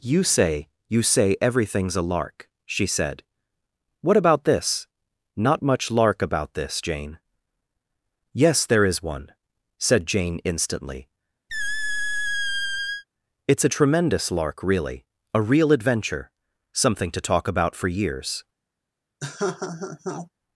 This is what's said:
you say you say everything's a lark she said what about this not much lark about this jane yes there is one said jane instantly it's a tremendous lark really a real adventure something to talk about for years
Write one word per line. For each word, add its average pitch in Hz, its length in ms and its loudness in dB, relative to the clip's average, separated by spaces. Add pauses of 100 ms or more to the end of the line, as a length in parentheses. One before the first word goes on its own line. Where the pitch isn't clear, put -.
you 156 200 2
say 78 440 2 (220)
you 113 140 2
say 98 360 4
everything's 104 560 0
a 95 60 0
lark 85 480 -4 (160)
she - 220 -2
said 73 360 -4 (760)
what 190 160 4
about 165 280 4
this - 420 0 (480)
not 120 260 0
much 131 300 0
lark 113 320 4
about 78 320 -4
this 71 260 -6
jane 76 380 -6 (1120)
yes 147 320 2
there 110 180 4
is 92 200 0
one 76 280 -8 (460)
said 95 300 2
jane 87 360 -2
instantly 71 640 -4 (2500)
it's - 180 0
a 147 60 2
tremendous 147 600 0
lark 80 320 -4
really 78 420 -2 (300)
a 110 40 4
real 147 320 4
adventure 110 600 0 (400)
something 101 400 0
to 95 100 -4
talk 90 240 0
about 87 300 0
for 98 120 -4
years 87 560 -4 (2000)